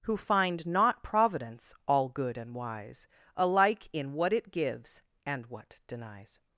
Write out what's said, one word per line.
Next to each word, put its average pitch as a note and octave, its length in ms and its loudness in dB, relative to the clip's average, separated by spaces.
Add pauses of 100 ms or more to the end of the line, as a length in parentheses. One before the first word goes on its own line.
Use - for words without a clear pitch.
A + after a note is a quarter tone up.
Who A3 120 0
find F#3 480 2
not F#3+ 400 2
Providence D3+ 720 0 (120)
all C3+ 220 4
good B2+ 280 -4
and A#2+ 180 -10
wise, A#2 540 -8 (260)
Alike F#3+ 580 4
in C#3 200 -4
what E3+ 200 0
it - 200 -2
gives, A#2+ 500 -4 (240)
and C3+ 200 -4
what A#2 420 -16
denies? G#2+ 500 -12 (180)